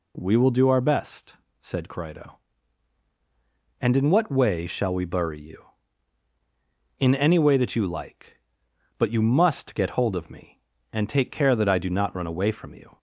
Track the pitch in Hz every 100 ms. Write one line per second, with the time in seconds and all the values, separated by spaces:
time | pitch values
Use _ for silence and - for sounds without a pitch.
0 | _ - 90 113 127 123 131 131 127 131
1 | - - - - _ _ - 87 82 -
2 | 80 80 - - _ _ _ _ _ _
3 | _ _ _ _ _ _ _ _ 127 127
4 | 143 196 220 135 120 85 87 - 98 92
5 | 90 92 82 78 76 76 - _ _ _
6 | _ _ _ _ _ _ _ _ _ _
7 | 131 135 147 175 147 139 123 117 92 82
8 | 73 _ - _ _ _ _ _ _ _
9 | 110 113 110 135 175 - - - 95 -
10 | 120 92 80 80 - _ _ _ _ 110
11 | 104 139 127 - 139 120 98 92 92 92
12 | 101 92 85 82 104 107 76 71 - _